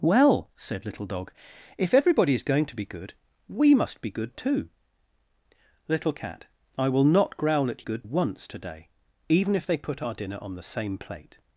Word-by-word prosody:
"Well," 245 - +5
said - - -7
Little - - -8
Dog; - - -7 0.5
"if 185 -3 -1
everybody 280 - +6
is 125 - -1
going 145 +2 +2
to 125 - -13
be 105 -3 -5
good 95 0 -12 0.3
we 290 0 +6
must 255 - -1
be 110 - -5
good, 110 +5 -7
too. 280 +2 -2 1.2
Little 160 0 0
Cat, - - -11 0.3
I 130 0 +1
will 135 +1 +3
not 175 +8 +4
growl 150 -4 +1
at 120 - -9
good 110 -1 -7
once 125 - -3
to - - -11
day, 80 +1 -12 0.4
even 195 +5 +4
if 185 - -2
they 175 -3 0
put 145 0 -7
our 120 -4 -4
dinner 100 -2 -8
on 100 -3 -9
the 90 - -13
same 100 0 -5
plate!" - - -14
140 Hz, 190 wpm, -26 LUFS, 110-180 Hz, 1.2 s, everybody